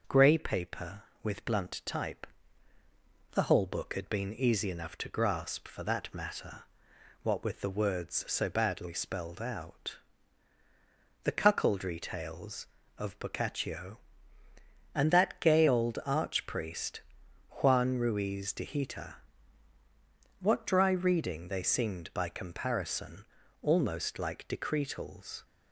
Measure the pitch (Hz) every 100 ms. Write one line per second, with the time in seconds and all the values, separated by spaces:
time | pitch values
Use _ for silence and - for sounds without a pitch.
0 | - 135 139 160 - 98 87 - 87 104
1 | - _ 107 101 - 110 90 - - 160
2 | 87 - - - - - - - - _
3 | _ _ - - 151 127 95 92 - -
4 | - 104 98 110 123 110 101 85 82 -
5 | - - 110 85 82 - - - 90 110
6 | - 87 80 - 80 - - _ _ -
7 | - - 113 98 110 - 101 95 104 92
8 | 85 - - - 98 110 110 90 87 87
9 | - 95 85 90 120 101 80 - - -
10 | _ _ _ _ _ _ _ _ _ _
11 | _ _ - - 208 - 120 98 92 82
12 | - 90 80 82 101 - - _ _ -
13 | 104 - 101 - 113 - 98 85 90 110
14 | - - - - - - - - - 160
15 | 156 180 196 - 165 156 156 120 117 113
16 | - 143 170 - - 92 80 80 - -
17 | - - - - - - 139 127 127 127
18 | 120 104 98 98 98 - 92 113 117 -
19 | 80 - - - - - - - - _
20 | _ _ - _ 185 240 - 185 190 185
21 | 180 175 110 80 90 95 90 - 110 92
22 | 85 - 90 - 90 - 127 113 87 -
23 | 80 82 - - - _ - 175 113 82
24 | - - 85 85 - - - 151 139 -
25 | 80 87 - - - _ _